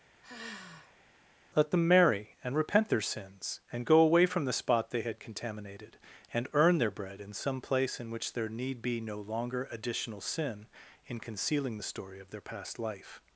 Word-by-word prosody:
Let 150 0 +4
them 170 0 +3
marry, 165 - +6
and 125 +2 -4
repent 205 +8 +3
their 110 - +2
sins, 95 -2 -5
and 120 0 -5
go 160 +3 +8
away 165 +2 +8
from 180 -5 -1
the 125 - -1
spot 115 -1 +1
they 120 -2 -2
had 115 -2 -5
contaminated, 105 -3 -10 0.3
and 120 +2 -1
earn 165 +3 +6
their 115 - +3
bread 95 -1 -10
in 100 0 -12
some 130 +3 -3
place 130 0 0
in 120 -1 -8
which 115 0 -4
there 115 -2 -3
need 125 +2 -5
be 120 -1 -2
no 105 -2 -7
longer 120 +5 -4
additional 115 -2 -4
sin 120 - -3 0.4
in 120 - -7
concealing 120 +3 -2
the 105 - -9
story 95 0 -8
of 95 - -20
their 105 -1 -10
past - - -9
life. 110 -4 -7
120 Hz, 180 wpm, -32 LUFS, 105-135 Hz, 0.4 s, go